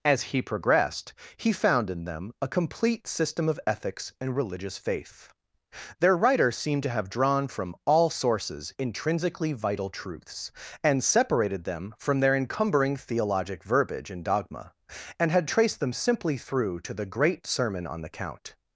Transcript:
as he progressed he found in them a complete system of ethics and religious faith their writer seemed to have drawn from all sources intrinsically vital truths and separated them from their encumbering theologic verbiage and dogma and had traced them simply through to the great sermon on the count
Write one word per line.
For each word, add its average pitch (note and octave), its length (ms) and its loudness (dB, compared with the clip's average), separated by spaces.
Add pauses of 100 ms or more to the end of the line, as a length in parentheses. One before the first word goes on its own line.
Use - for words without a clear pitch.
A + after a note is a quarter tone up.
as C#3+ 200 4
he - 180 -2
progressed A2 720 0 (240)
he A3+ 160 0
found B2+ 380 2
in E2+ 140 -6
them E2+ 360 -6
a C3+ 60 -2
complete A3 580 0
system - 420 -2
of D3+ 200 -2
ethics - 520 -4
and C3 160 -4
religious G2 440 -4
faith - 520 -6 (680)
their F3+ 180 6
writer F3+ 340 4
seemed C#3+ 300 -2
to C3+ 80 -2
have G#2+ 220 -2
drawn C#3 360 2
from F2+ 280 -6 (100)
all D#3+ 240 6
sources G2+ 680 -2
intrinsically D#3+ 760 -2
vital G#2 380 -2
truths - 600 -10 (320)
and C#3 200 4
separated G#2+ 640 2
them F2+ 340 -4
from C3+ 200 0
their C3+ 160 4
encumbering C#3 640 2
theologic G2 680 -2
verbiage F#2+ 460 0
and F2+ 160 -8
dogma F#2+ 480 -2 (460)
and E3+ 120 2
had E3+ 160 4
traced - 320 2
them B2+ 140 0
simply A3+ 420 0
through A2 440 -2
to G#2+ 160 -8
the G#2 100 -4
great B2 400 0
sermon G2 400 -2
on D#2+ 160 -6
the D#2 80 -8
count - 460 -8 (200)